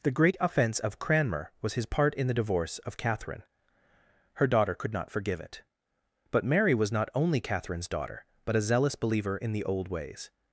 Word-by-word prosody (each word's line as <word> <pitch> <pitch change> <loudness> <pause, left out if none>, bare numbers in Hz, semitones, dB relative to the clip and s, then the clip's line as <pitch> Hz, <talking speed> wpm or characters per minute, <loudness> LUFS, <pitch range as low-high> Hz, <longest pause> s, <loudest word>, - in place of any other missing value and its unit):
The 145 - +3
great 165 +7 +5
offense 125 -11 +2
of 110 -1 -4
Cranmer 155 -6 +1
was 110 -1 -2
his 120 -3 -2
part 145 +5 +2
in 135 -2 -1
the 125 - +1
divorce 100 -8 -1
of - - -10
Catherine. - - -4 0.9
Her 140 - +4
daughter 110 -7 +4
could 105 - -6
not - - -5
forgive 100 -4 -3
it. 85 - -14 0.7
But - - +3
Mary 155 - +5
was 110 -4 +2
not 110 -1 0
only 150 +1 +2
Catherine's 90 -4 -4
daughter - - -6 0.2
but 110 - -1
a 110 - +4
zealous 120 +6 +3
believer 105 -3 -1
in 110 +3 -4
the 105 -1 -3
old 95 -1 -2
ways. 90 -3 -8
110 Hz, 195 wpm, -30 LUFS, 100-135 Hz, 0.9 s, great